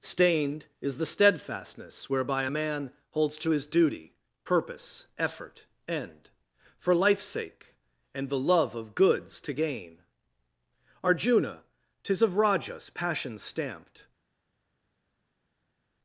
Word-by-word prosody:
Stained 155 -4 +3 0.2
is 140 -2 -1
the 160 - -1
steadfastness 170 -7 +2
whereby 135 0 -1
a 130 - -2
man 150 -2 -3 0.2
Holds 155 -1 0
to 160 - 0
his 150 -3 +2
duty, 150 - +1 0.3
purpose, - - -2
effort, - - -5 0.2
end, - - -7 0.5
For 180 - +2
life's 200 +3 +4
sake, 200 - -3 0.4
and 135 0 -5
the 140 -1 -1
love 160 -3 +3
of 110 -2 -9
goods 190 - +2
to 145 -5 -4
gain, 130 - -4 1.1
Arjuna! 190 +7 +3 0.4
'tis 195 +1 +2
of 205 -5 +3
Rajas, 205 -4 +1
passion 145 -10 -3
stamped! - - -4
155 Hz, 110 wpm, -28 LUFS, 135-180 Hz, 1.1 s, life's